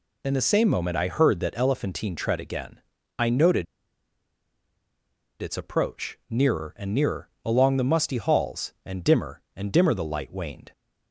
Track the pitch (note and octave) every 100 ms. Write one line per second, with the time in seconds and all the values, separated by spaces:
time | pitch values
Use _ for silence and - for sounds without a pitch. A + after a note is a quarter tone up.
0 | _ _ C#3 C#3 - G3+ A3+ G2+ F2 E2
1 | F2+ E2 D#3 F#2 F2 - C3 C3 G2 -
2 | G#2+ E2+ - E2+ D2+ D2 C2 - _ _
3 | _ - A#2+ B2 E3+ A#2 E2+ _ _ _
4 | _ _ _ _ _ _ _ _ _ _
5 | _ _ _ _ E2+ - - E3 F#2 -
6 | - - _ A#2 C3+ E2+ D#2+ - G2 A2+
7 | C#3+ D2+ - _ A2+ A#2+ C3+ C3+ B2+ D#3+
8 | - B2 D#3+ C3+ C#2+ - - _ - F#2+
9 | F2+ C#3+ D2 C2+ _ - G2+ D3+ F3+ G2
10 | D#2+ D2+ C2+ F#2+ D#2+ C2 - _ _ _
11 | _